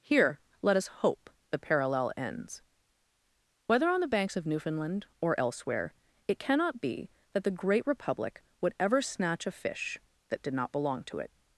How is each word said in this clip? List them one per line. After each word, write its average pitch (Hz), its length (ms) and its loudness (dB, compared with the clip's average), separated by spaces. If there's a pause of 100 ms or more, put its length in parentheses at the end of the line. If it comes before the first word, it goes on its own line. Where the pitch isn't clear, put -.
Here, 156 380 4 (220)
let 196 140 4
us 190 120 2
hope, - 420 -2 (220)
the - 80 -4
parallel 135 580 2
ends. - 440 -8 (1040)
Whether 254 200 6
on 359 140 2
the 349 60 0
banks 202 280 0
of 170 100 -2
Newfoundland 156 600 -2 (160)
or 170 180 2
elsewhere, 120 540 -2 (340)
it 202 120 0
cannot 294 420 0
be - 280 -4 (240)
that 196 100 0
the 202 80 0
great 190 340 2
republic - 560 -2 (180)
would 175 200 0
ever 220 220 4
snatch 170 440 -2
a 196 60 -2
fish - 500 -6 (300)
that - 120 -4
did 139 120 -4
not 131 180 -2
belong 143 340 -2
to - 140 -8
it. 62 120 -8 (260)